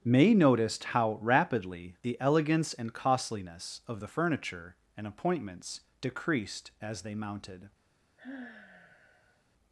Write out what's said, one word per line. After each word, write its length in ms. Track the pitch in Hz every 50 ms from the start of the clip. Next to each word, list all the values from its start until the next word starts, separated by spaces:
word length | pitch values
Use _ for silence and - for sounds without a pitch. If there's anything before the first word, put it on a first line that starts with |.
| _
May 300 | 117 120 131 151 - 240
noticed 520 | 196 160 139 123 113 113 107 - - -
how 340 | - - 127 117 110 107 -
rapidly 720 | 104 113 123 143 180 - 135 113 92 92 92 87 87 90 - _
the 160 | - 120 120 -
elegance 540 | 131 139 151 160 156 147 160 160 156 - -
and 180 | - 117 117
costliness 880 | - - - 135 131 127 - - 117 104 92 87 82 90 - - - - _
of 140 | - 120 101
the 80 | 104
furniture 720 | - - 156 165 175 143 - - - 95 87 85 90 - _ _ _ _
and 120 | - 107
appointments 720 | 104 101 - - 175 180 156 110 98 87 87 - - - - _ _ _ _
decreased 720 | - 131 - - - - 160 123 98 - - - - - _ _
as 220 | 107 107 110 95
they 120 | 95 110 104
mounted. 540 | 107 107 104 104 101 - - 92 90 92 104 _ _ _ _ _ _ _ _ _ _ - 254 269 262 247 233 226 214 202 190 185 175 175 _ _ _ _ _ _ _ _ _ _ _ _ _ _ _ _ _